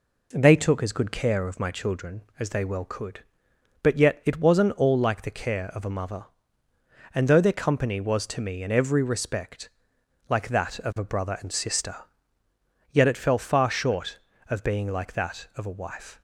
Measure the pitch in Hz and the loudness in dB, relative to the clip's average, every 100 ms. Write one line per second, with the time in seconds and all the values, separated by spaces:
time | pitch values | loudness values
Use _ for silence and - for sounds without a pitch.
0 | _ _ _ 185 135 160 - 147 113 - | _ _ _ 6 8 8 6 0 -2 -4
1 | 104 - 123 101 92 - 95 - 107 92 | -4 -2 0 0 -2 -6 -6 -4 -4 -4
2 | 87 98 - - 107 104 95 95 90 - | -8 -14 -16 -10 -6 -6 -4 -6 -8 -10
3 | 101 - _ _ _ _ _ _ 151 147 | -10 -12 _ _ _ _ _ _ 2 6
4 | 147 - - 151 160 175 202 - 135 131 | 4 4 -4 2 4 6 2 2 2 4
5 | 117 104 - - 123 101 92 110 101 98 | 2 -2 -8 -6 -4 -4 -6 -8 -6 -6
6 | 92 98 - _ _ _ _ _ _ _ | -6 -10 -14 _ _ _ _ _ _ _
7 | - 131 127 156 190 - - 143 127 98 | -6 0 6 6 6 0 -2 0 -2 -2
8 | 101 107 - - 104 92 92 117 135 143 | 0 -2 -2 -8 -6 -8 0 0 2 0
9 | 127 120 - 107 87 - - _ _ _ | 0 -4 -4 -6 -8 -16 -20 _ _ _
10 | _ _ _ 117 - 117 87 - 117 107 | _ _ _ -2 0 -2 -2 -6 -6 -6
11 | 101 101 95 98 95 - 110 - - - | -4 -4 -4 -6 -6 -6 -4 -4 -6 -14
12 | - _ _ _ _ _ _ _ _ 143 | -20 _ _ _ _ _ _ _ _ 4
13 | 131 120 - 123 - 143 131 - 135 95 | 4 2 0 0 2 2 2 0 -2 -2
14 | - - _ _ _ 107 110 104 101 95 | -6 -14 _ _ _ -4 -2 -2 -4 -6
15 | 92 - 85 - - - 101 95 87 - | -6 -6 -6 -8 -14 -12 -10 -10 -12 -12
16 | - - | -18 -20